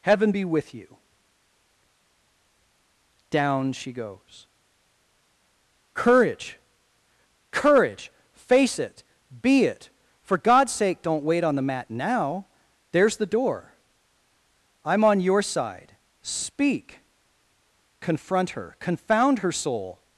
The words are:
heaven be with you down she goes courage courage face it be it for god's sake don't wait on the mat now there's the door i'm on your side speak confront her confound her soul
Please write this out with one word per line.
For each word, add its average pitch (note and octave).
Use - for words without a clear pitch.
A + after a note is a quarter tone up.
heaven G#3
be G3
with D#3+
you G#2+
down C#3
she -
goes G#2+
courage A#3+
courage G#3+
face -
it A#2
be C4
it -
for -
god's B3
sake F#3+
don't D#3
wait E3+
on D3+
the C#3
mat C3
now F3
there's G3+
the G#3+
door G3+
i'm F#3+
on G#3
your F#3
side G#2+
speak -
confront F#3
her F2
confound A3
her F3+
soul G#2